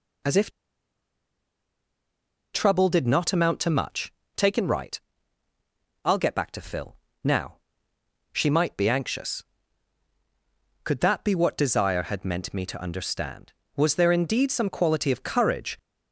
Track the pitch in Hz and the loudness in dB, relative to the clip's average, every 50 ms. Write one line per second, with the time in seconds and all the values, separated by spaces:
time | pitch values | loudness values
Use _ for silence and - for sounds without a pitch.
0 | _ _ _ _ _ 143 160 190 214 - _ _ _ _ _ _ _ _ _ _ | _ _ _ _ _ 2 2 2 2 0 _ _ _ _ _ _ _ _ _ _
1 | _ _ _ _ _ _ _ _ _ _ _ _ _ _ _ _ _ _ _ _ | _ _ _ _ _ _ _ _ _ _ _ _ _ _ _ _ _ _ _ _
2 | _ _ _ _ _ _ _ _ _ _ - - - 202 185 175 185 185 170 170 | _ _ _ _ _ _ _ _ _ _ -6 2 2 4 4 6 4 4 4 2
3 | 131 120 127 170 170 - - 170 170 165 - - - 175 160 123 80 - _ - | 4 4 2 2 2 0 0 2 2 2 0 0 -2 0 0 0 0 -2 _ -10
4 | - - _ _ _ _ _ - - 202 202 - 202 147 101 69 65 - - - | -10 -10 _ _ _ _ _ 0 0 2 2 2 0 0 -2 -2 -2 -10 -14 -14
5 | _ _ _ _ _ _ _ _ _ _ _ _ _ _ _ _ _ _ _ _ | _ _ _ _ _ _ _ _ _ _ _ _ _ _ _ _ _ _ _ _
6 | _ 151 196 196 165 139 - - 87 - - - - - - 80 71 - - - | _ 0 2 2 0 0 0 -2 -4 -4 -8 -12 -10 -8 -8 -8 -8 -10 -16 -20
7 | _ _ _ _ - 135 143 101 69 - - _ _ _ _ _ _ _ _ _ | _ _ _ _ -2 0 0 0 -2 -6 -14 _ _ _ _ _ _ _ _ _
8 | _ _ _ _ _ _ _ - - 151 143 165 175 - _ - 101 107 123 139 | _ _ _ _ _ _ _ -2 0 2 2 2 0 0 _ 0 0 2 2 0
9 | 131 - - - - - - - - _ _ _ _ _ _ _ _ _ _ _ | -2 -6 -8 -8 -8 -8 -10 -10 -12 _ _ _ _ _ _ _ _ _ _ _
10 | _ _ _ _ _ _ _ _ _ _ _ _ _ _ _ _ _ - 147 127 | _ _ _ _ _ _ _ _ _ _ _ _ _ _ _ _ _ -4 -2 2
11 | - 185 - - _ 214 196 170 170 156 - - 147 127 - 117 101 98 92 90 | 2 0 0 0 _ 0 2 2 2 0 2 0 -2 0 2 2 2 2 2 0
12 | 87 - 104 95 - 95 87 87 87 - - 98 92 - - - - 90 85 92 | -2 -2 -6 -4 -2 -2 -2 -2 -4 -6 -6 -6 -6 -6 -8 -8 -8 -6 -6 -6
13 | - - - - 80 69 - - - - _ _ _ _ _ - 147 156 - - | -6 -6 -6 -4 -6 -6 -8 -14 -18 -20 _ _ _ _ _ 0 0 0 2 2
14 | 175 175 175 175 175 - 220 240 269 262 - - 220 196 - - 180 160 156 156 | 2 4 4 2 0 0 0 0 0 0 0 -2 -2 -4 -2 0 0 0 0 0
15 | - 143 127 - _ - - 247 226 151 85 62 57 - - - _ _ _ _ | 0 -2 -2 -2 _ -2 0 0 2 2 0 -2 -6 -10 -12 -12 _ _ _ _
16 | _ _ | _ _